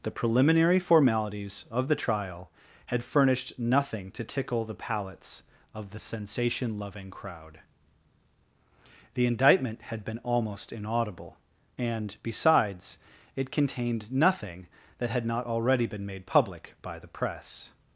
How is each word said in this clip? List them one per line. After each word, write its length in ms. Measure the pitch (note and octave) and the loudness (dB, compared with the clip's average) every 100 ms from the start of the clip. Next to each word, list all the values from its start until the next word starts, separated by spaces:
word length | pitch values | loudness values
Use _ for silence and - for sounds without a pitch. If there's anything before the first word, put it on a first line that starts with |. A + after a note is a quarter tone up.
The 80 | A2 | -8
preliminary 680 | - A#2 A#2 C#3+ E3 E3+ F#3 | -2 2 4 4 6 4 2
formalities 840 | - E3 C3+ A2+ G#2+ G#2 G2+ - - | 6 6 8 4 -2 -6 -6 -8 -2
of 180 | A#2 C3+ | -2 0
the 80 | |
trial 540 | D3 - G#2+ F#2+ F2 F#2 _ - - - | 0 2 0 -2 -8 -14 _ -20 -20 -4
had 160 | B2 | -4
furnished 500 | - C#3+ C3+ B2+ - - | 2 4 4 2 -2 -4
nothing 520 | A#2 C3+ C#3 G#2+ F#2 | 2 2 2 -6 -6
to 120 | - | -8
tickle 420 | A2+ - B2+ A#2+ | -6 -4 -2 -2
the 100 | A2 | -2
palates 680 | G#2 - G#2+ G2 F2 - - _ _ _ | -8 -4 -4 -4 -8 -10 -10 _ _ _
of 160 | G#2+ G#2 | -10 -8
the 80 | G#2+ | -8
sensation 800 | - A2+ G2+ - A#2+ - A#2+ G#2 | -6 -6 -4 0 0 0 -2 -4
loving 320 | G2+ G2+ F#2+ | -6 -8 -12
crowd. 480 | - G2 E2+ D#2 D2+ _ _ _ _ _ _ _ _ _ _ _ _ - - - | -10 -10 -10 -14 -18 _ _ _ _ _ _ _ _ _ _ _ _ -20 -20 -8
The 140 | - B2 | 0 2
indictment 560 | A2+ C3+ D#3 B2 A2 | 6 6 6 2 -6
had 200 | - A2+ | -8 -6
been 140 | G2+ A2+ | -4 -6
almost 540 | B2 A#2+ A2 G2+ - | 0 2 0 -4 -8
inaudible, 640 | A2 G#2+ A#2 G#2+ E2+ E2+ - _ _ _ - | -6 -2 0 0 -4 -14 -16 _ _ _ -4
and, 380 | A#2+ A2+ G#2 - | -2 -2 -4 -6
besides, 760 | A#2 - D#3+ D3+ G#2+ F#2 - - - - _ | -4 2 6 6 4 -4 -10 -12 -18 -20 _
it 160 | - C3+ | -6 -2
contained 600 | - C#3+ - A#2+ A#2 G#2+ | 0 0 0 -2 -2 -2
nothing 560 | C3 E3 F3+ G2 F2 F2+ _ - _ | 4 4 2 -8 -10 -16 _ -20 _
that 140 | A#2+ | -2
had 140 | A#2+ | 0
not 200 | A2+ A#2 | 0 -2
already 400 | A#2+ A#2 A#2 C3 | 0 0 2 2
been 200 | A2+ G#2 | 2 -4
made 200 | G2+ G2 | -8 -8
public 480 | - D3+ A2+ F2 - - | -2 -2 -2 -6 -14 -12
by 160 | F#2+ E2+ | -10 -10
the 100 | E2+ | -12
Press. 640 | - A2+ E2 - - - _ _ | -4 -4 -4 -10 -10 -12 _ _